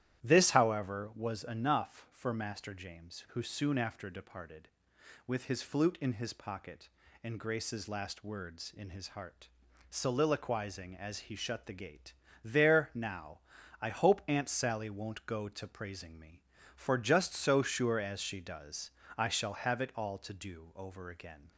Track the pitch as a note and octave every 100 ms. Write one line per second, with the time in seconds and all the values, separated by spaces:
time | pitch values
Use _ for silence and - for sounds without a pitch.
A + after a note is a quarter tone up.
0 | _ _ A#2 E3+ F3+ C3+ A2+ G#2+ F#2+ G2+
1 | G#2 A2 A#2 A2 A#2+ A2+ C3 C#3 - -
2 | - - B2+ A2+ G#2 G2+ - F#2 F#2 E2+
3 | E2+ - - - - - D3 C3+ A2+ -
4 | G2+ F#2 - F#2+ E2 D#2+ D#2+ _ _ _
5 | - - - B2 - B2+ - C#3+ E3 F3
6 | C3+ G#2+ A2+ - - F#2+ - E2 - _
7 | - - A2+ A2 A2 A2+ - A2+ F#2+ G#2
8 | G2+ - G2+ G#2 F2 E2+ - - G2+ F#2+
9 | F#2 - F2 _ - _ _ - - -
10 | C3+ B2 D#3 C#3+ - A2+ G#2 G2 F2+ F#2
11 | G2+ G#2 - G#2 - A2+ - F#2+ F2+ D2+
12 | - - - - A2 C3 D3+ D#3+ C#3+ A#2+
13 | A2+ F2+ D2+ - _ - - - A2 -
14 | F3 G3+ - C#3+ C3 - B2 A2 A2 G2+
15 | A2 G#2+ - A2 G#2 - G#2 - G2+ F#2+
16 | E2+ D#2+ D#2+ F2 _ _ - - - B2+
17 | G#2+ E3 F#3 - - C#3 C3 - A#2+ A2+
18 | G2+ G2 - G2 F2+ D#2 D2 - - _
19 | - - A2 - G#2+ G2+ B2 B2 C3 -
20 | G#2+ G2 - F#2 G2 E2 E2 E2 F#2+ F#2+
21 | F2+ E2+ E2+ D2+ C#2+